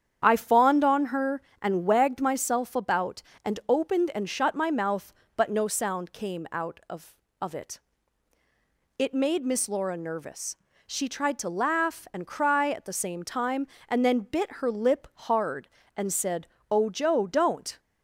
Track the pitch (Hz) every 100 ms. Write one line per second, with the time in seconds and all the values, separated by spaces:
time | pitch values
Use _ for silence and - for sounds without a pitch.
0 | _ _ 208 226 - 233 262 294 277 277
1 | 277 269 269 277 _ _ 208 185 175 220
2 | 277 247 269 262 - 247 247 254 202 185
3 | 180 - _ - - 214 - 269 320 370
4 | 349 - 196 - 269 277 320 269 202 196
5 | - _ _ - 226 214 214 - 208 185
6 | 180 - 208 175 160 170 165 - - 160
7 | - _ _ _ 185 151 - - _ _
8 | _ _ _ _ _ _ _ _ _ -
9 | 262 269 277 339 254 254 - 202 190 175
10 | 165 160 - - - - _ _ - -
11 | 262 - 285 285 185 175 269 330 330 -
12 | - 185 175 - 294 285 285 - - 180
13 | 185 175 170 254 247 269 277 - - 247
14 | 247 247 196 311 403 - 254 208 233 302
15 | - - - 226 185 135 - _ _ -
16 | 196 185 190 170 - _ _ 208 220 185
17 | 302 302 196 269 339 160 - - _ _